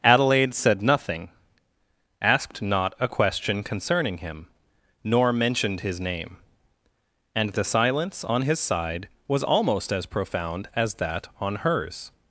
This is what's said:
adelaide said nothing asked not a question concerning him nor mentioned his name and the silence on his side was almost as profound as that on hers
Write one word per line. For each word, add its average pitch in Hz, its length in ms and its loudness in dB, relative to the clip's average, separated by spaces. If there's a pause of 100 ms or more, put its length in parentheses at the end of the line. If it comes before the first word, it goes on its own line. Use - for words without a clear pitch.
adelaide 135 500 6
said 101 280 2
nothing 92 480 0 (920)
asked - 400 0
not 98 380 0
a 131 80 0
question 104 560 -2
concerning 120 540 -4
him 80 300 -12 (560)
nor 123 280 4
mentioned 117 500 -2
his 92 180 -4
name 90 380 -8 (960)
and 107 180 0
the 104 100 0
silence 131 600 0
on 120 180 0
his 151 180 0
side 85 500 -4 (180)
was 139 160 0
almost 143 500 0
as 92 120 -4
profound 90 680 -4
as 117 200 -2
that 82 320 -6 (120)
on 101 180 -4
hers - 540 -4 (200)